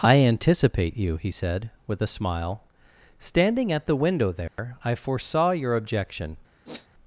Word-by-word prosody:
"I 125 +4 +9
anticipate 125 - +4
you," 85 -7 -2
he 95 - -5
said, 95 +5 -4 0.2
with 105 -1 -4
a 110 - +1
smile. 90 0 -3 0.6
"Standing 210 +4 +2
at 150 -1 -2
the 155 - +3
window 155 - +2
there, 115 +9 -9
I 120 0 0
foresaw 155 +7 +1
your 130 -10 0
objection. 100 -8 -4
115 Hz, 145 wpm, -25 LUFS, 95-150 Hz, 0.6 s, I